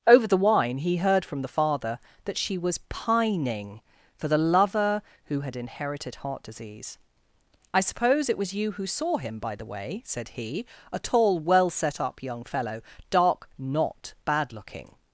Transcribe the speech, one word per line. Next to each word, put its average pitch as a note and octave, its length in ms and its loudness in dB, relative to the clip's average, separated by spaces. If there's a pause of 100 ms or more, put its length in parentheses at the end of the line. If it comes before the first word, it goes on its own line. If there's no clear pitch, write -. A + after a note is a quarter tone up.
Over A#3+ 180 10
the G3 120 4
wine F3 420 4
he F3 180 0
heard F#3+ 260 2
from C#3 200 -6
the B2+ 40 -6
father C#3+ 520 -2 (260)
that F#3+ 120 -6
she - 200 -4
was F3+ 220 -2 (100)
pining C3+ 920 -2 (340)
for - 120 -6
the D3+ 100 4
Lover G3+ 680 2 (240)
who C#3+ 140 -2
had C#3+ 140 -6
inherited C3 600 -8
heart C#3 260 -8
disease. G#2+ 560 -14 (760)
"I F#3+ 100 2
suppose C4 460 0
it A#3 100 0
was F#3+ 140 -4
you G#3 200 -2
who F#3+ 160 -6
saw D#4+ 300 -2
him, A2+ 200 -6
by A2 180 -6
the G#2+ 100 -12
way," G#2+ 380 -8
said - 260 -8
he, B2 360 -8 (260)
"a - 60 -6
tall, A3 400 2
well F3+ 320 4
set D3+ 320 -4
up C3 220 -4
young A#2+ 220 -8
fellow A#2 360 -4 (300)
dark F3+ 360 4 (120)
not C#3 640 -4
bad D3 300 -2
looking." C#2+ 420 -14 (180)